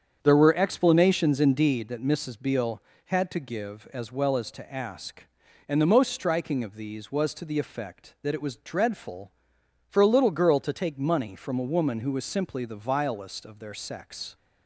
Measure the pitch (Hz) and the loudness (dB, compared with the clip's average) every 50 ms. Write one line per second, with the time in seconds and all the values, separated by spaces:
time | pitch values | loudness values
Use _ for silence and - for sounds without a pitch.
0 | _ _ _ _ _ 147 143 147 151 156 156 170 190 190 - - - 175 160 165 | _ _ _ _ _ 6 6 8 8 6 6 4 0 -2 0 2 4 4 6 6
1 | 175 190 180 - 175 151 143 127 151 139 131 131 156 147 135 120 110 117 123 113 | 6 4 4 2 2 0 2 4 4 2 4 4 2 2 0 -2 -4 -8 -8 -4
2 | 123 135 151 - - 135 117 104 127 135 135 131 120 117 110 101 _ _ _ _ | -2 -2 -2 -2 -4 -12 -12 _ -4 -2 0 0 -2 -2 -6 -8 _ _ _ _
3 | _ _ 190 185 185 180 - 175 139 120 120 107 104 101 104 107 - - - 131 | _ _ -2 -2 -2 -2 -4 -8 -8 -6 -8 -8 -8 -8 -12 -14 -16 -12 -10 -10
4 | 117 101 123 131 139 139 135 123 110 - - - - - 139 135 123 107 92 - | -10 -8 -4 -2 0 0 0 -2 -4 -6 -12 -16 -16 -12 -10 -10 -8 -10 -10 -12
5 | - - - - - _ _ _ _ _ _ _ _ - 143 151 156 165 208 247 | -16 -18 -18 -18 -20 _ _ _ _ _ _ _ _ -2 0 2 4 6 6 4
6 | 269 - - - - 180 160 170 - - 151 131 117 98 101 107 110 107 107 107 | 4 2 -4 -4 -2 -2 -2 -2 -2 -4 -4 -4 -4 -6 -10 -12 -12 -10 -10 -12
7 | 104 - 139 147 151 147 - - 170 151 151 147 135 - - - 107 92 87 _ | -10 -6 -2 -2 -2 -2 -4 -8 -10 -4 -4 -4 -4 -4 -8 -10 -10 -10 -14 _
8 | _ - _ _ - 143 151 151 147 143 120 _ _ - - 175 214 247 202 - | _ -20 _ _ -6 -6 -4 -4 -6 -8 -8 _ _ -8 -2 0 0 0 -2 -6
9 | - - 90 90 101 - _ _ _ _ _ _ _ _ _ _ _ _ - 202 | -12 -14 -14 -14 -16 -18 _ _ _ _ _ _ _ _ _ _ _ _ 4 4
10 | 202 208 226 269 269 214 160 156 175 170 147 139 - - 135 - 190 165 143 131 | 6 6 6 6 4 4 2 4 4 4 4 4 2 -4 -6 -4 -4 -6 -4 -2
11 | 139 156 170 151 117 95 95 - - - 127 127 127 123 160 175 160 139 117 110 | -2 0 0 0 -2 -6 -12 -12 -8 -4 -4 -4 -2 0 0 0 0 0 -2 -2
12 | 110 139 135 135 - - - 202 190 - - 131 123 110 110 104 101 127 131 143 | -4 -4 -4 -4 -6 -4 -4 -4 -4 -4 -6 -8 -8 -8 -10 -8 -4 -2 -2 0
13 | 147 139 117 101 98 95 - - - 113 107 104 110 107 101 - - - 127 95 | 0 -2 -4 -6 -10 -14 -14 -16 -16 -16 -18 -14 -14 -14 -12 -12 -12 -12 -12 -14
14 | - _ - - - - - _ _ _ _ _ _ | -14 _ -16 -16 -16 -16 -16 _ _ _ _ _ _